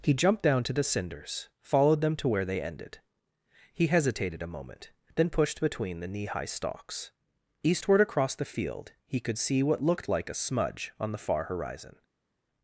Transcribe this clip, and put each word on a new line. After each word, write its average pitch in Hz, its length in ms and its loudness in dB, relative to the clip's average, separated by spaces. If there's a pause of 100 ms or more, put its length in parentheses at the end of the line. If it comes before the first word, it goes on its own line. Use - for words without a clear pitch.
He 147 120 4
jumped 190 260 2
down 135 220 4
to 127 100 -2
the 139 100 0
cinders, 85 640 -4 (120)
followed 147 400 4
them 156 160 2
to - 100 -2
where 98 180 2
they 92 160 -2
ended. 76 380 -10 (720)
He 165 160 2
hesitated 123 540 0
a 85 60 -6
moment, 69 440 -12 (240)
then 170 140 4
pushed - 320 0
between 95 380 -2
the 87 80 -6
knee 104 180 -4
high 76 200 -6
stalks. - 680 -8 (520)
Eastward 196 380 4
across 143 320 2
the 143 120 -4
field - 480 -6 (120)
he 127 140 -2
could 113 180 -2
see 135 240 2
what 143 220 2
looked 170 260 0
like 85 200 0
a 80 40 -8
smudge 85 680 -2
on 107 120 -2
the 104 80 -6
far 78 240 0
horizon. 76 540 -6 (680)